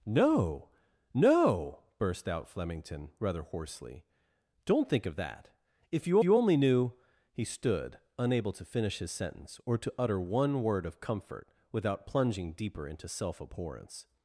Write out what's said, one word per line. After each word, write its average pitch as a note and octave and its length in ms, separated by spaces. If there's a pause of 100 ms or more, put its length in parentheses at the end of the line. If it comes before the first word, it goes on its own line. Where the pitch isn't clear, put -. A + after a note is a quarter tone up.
"No, A#2 640 (440)
no!" C#3 720 (160)
burst F#2 280
out E2+ 200
Flemington E2 720
rather F2 240
hoarsely. D#2 600 (600)
"Don't C4 240
think B2+ 160
of D#2+ 100
that! D2 360 (400)
If E3 160
you F3+ 160
you F#3+ 120
only A3 220
knew" B2+ 380 (420)
He A#2+ 80
stood, D#2 560 (180)
unable A#2+ 360
to - 100
finish G#2+ 360
his E2+ 120
sentence - 540
or A#2 120
to - 200
utter A2 200
one B2 460
word G2+ 220
of - 160
comfort - 480 (200)
without G#2 360
plunging G2+ 480
deeper F2 340
into D#2 220
self F2 320
abhorrence. C2+ 640 (180)